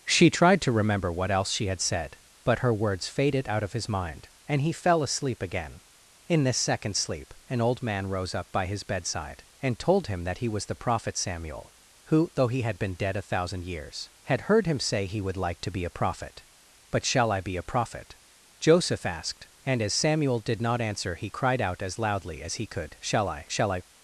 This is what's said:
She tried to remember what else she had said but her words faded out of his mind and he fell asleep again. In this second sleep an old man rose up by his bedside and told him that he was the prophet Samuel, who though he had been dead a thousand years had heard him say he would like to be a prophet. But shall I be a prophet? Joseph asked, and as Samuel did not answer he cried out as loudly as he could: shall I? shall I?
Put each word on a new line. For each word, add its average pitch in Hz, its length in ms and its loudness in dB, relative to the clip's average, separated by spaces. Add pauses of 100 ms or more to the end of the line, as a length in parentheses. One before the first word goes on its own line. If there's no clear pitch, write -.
She - 240 8
tried 180 320 6
to 139 100 2
remember 104 400 2
what 92 200 0
else 95 200 2
she 110 160 -2
had 95 140 -2
said - 360 -2 (260)
but 117 160 4
her 123 140 4
words 101 340 0
faded 139 400 0
out 107 160 0
of 98 100 -6
his 113 140 -4
mind 90 400 -4 (200)
and 147 140 2
he 160 100 0
fell 165 320 2
asleep 127 380 -4
again. 85 400 -6 (460)
In 160 160 4
this 127 140 2
second 113 380 -2
sleep - 380 -6 (140)
an 120 140 0
old 123 200 2
man 101 260 -2
rose 92 260 -4
up 92 180 -6
by 98 140 0
his 98 180 -6
bedside 87 600 -6 (180)
and 127 160 -2
told 185 300 2
him 87 160 -4
that 90 140 -2
he 120 100 -4
was 104 180 -2
the - 100 -6
prophet 113 420 -2
Samuel, 82 540 -8 (340)
who 160 300 4
though 131 120 2
he 127 140 -2
had 110 160 -2
been 95 160 -4
dead 98 220 -2
a 98 60 -2
thousand 90 420 -4
years 85 460 -10 (140)
had 131 180 0
heard 208 240 4
him 151 140 0
say 101 260 -2
he 98 160 -4
would 95 140 -2
like 87 260 -2
to 101 100 -6
be 92 120 -2
a 85 60 -4
prophet. - 540 -4 (480)
But 123 120 0
shall 117 280 2
I 98 80 2
be 92 160 -4
a 85 60 -4
prophet? - 540 -4 (440)
Joseph 156 460 4
asked, - 420 -6 (180)
and 127 160 2
as 104 120 0
Samuel 151 460 2
did 107 220 -2
not 117 200 0
answer 101 340 -2
he 107 140 -8
cried 127 320 0
out 92 200 -2
as 95 160 -6
loudly 101 440 -2
as - 140 -8
he 113 100 -6
could: - 340 -8
shall 107 280 0
I? 76 200 -8
shall 107 240 0
I? 92 100 -2 (220)